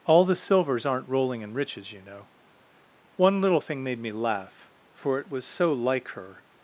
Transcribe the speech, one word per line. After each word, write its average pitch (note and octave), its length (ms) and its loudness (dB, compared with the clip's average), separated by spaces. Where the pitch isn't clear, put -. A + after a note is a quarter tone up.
All E3+ 200 8
the F#3 100 2
Silvers D3+ 500 2
aren't C3 220 -2
rolling B2+ 340 -2
in G#2+ 120 -12
riches, B2 380 -8
you G2+ 100 -18
know. G2+ 280 -20
One F#3+ 240 4
little F3+ 200 4
thing C3+ 240 -6
made B2+ 160 -4
me A2+ 120 -6
laugh, G#2+ 600 -6
for C3+ 260 -2
it C#3+ 100 -12
was C3 160 -8
so E3+ 280 0
like B2+ 360 -2
her. F#2+ 340 -16